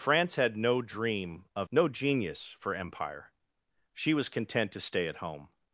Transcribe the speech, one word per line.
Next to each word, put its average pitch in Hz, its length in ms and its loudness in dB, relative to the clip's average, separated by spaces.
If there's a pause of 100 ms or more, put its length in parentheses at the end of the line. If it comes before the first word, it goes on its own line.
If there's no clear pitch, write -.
France 170 280 4
had 120 220 4
no 123 240 4
dream 101 640 -4 (100)
of 98 140 -2
no 160 180 4
genius 131 720 0
for - 160 -2
empire; 78 560 -6 (640)
she 156 220 0
was 139 160 0
content 113 420 0
to 95 80 -6
stay 87 260 -2
at 78 100 -6
home. 73 340 -10 (240)